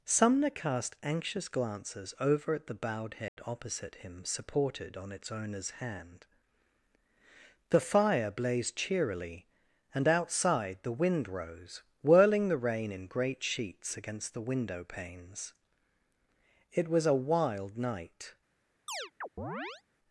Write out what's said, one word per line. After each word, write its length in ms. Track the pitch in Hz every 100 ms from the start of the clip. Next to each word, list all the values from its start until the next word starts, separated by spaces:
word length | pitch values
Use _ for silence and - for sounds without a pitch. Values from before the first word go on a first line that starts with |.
Sumner 460 | - - 233 269 285
cast 460 | - 156 123 - -
anxious 440 | 143 165 - 196 -
glances 680 | 135 120 101 - 104 95 -
over 320 | 135 147 156
at 140 | 151 -
the 60 |
bowed 420 | 107 117 110 110 -
head 260 | 107 - -
opposite 500 | 120 113 - 82 -
him 280 | 92 87
supported 720 | 90 - - 147 139 - - 92
on 160 | 98
its 180 | 98 -
owner's 420 | 110 107 101 92
hand. 540 | - 123 98 85 90 - _ _ _ _ _ _ _ _ _ _ - - _ _
The 120 | 170
fire 500 | - 208 208 151 104
blazed 440 | 98 123 123 110 -
cheerily, 680 | - 190 135 87 87 85 _ _ _ _ _
and 140 | 135 139
outside 760 | 170 165 - 180 143 98 95
the 100 | 127
wind 360 | 120 180 175 101
rose, 560 | 92 82 85 87 - _ _
whirling 460 | 139 175 202 208 202
the 100 | 151
rain 340 | 120 113 110
in 160 | 95 92
great 360 | 123 127 131
sheets 540 | - - 104 - - -
against 360 | 104 107 -
the 80 | 123
window 420 | 110 131 107 90
panes. 680 | 87 - 87 90 87 95 - _ _ _ _ _ _ _ _ _ _ _ _
It 160 | - 165
was 180 | 165 156
a 80 |
wild 640 | 135 131 170 147 101 98 110
night. 580 | 123 101 85 _ - - _ _ _ _ - 831 427 _ - - - 427 480 622 _ _ _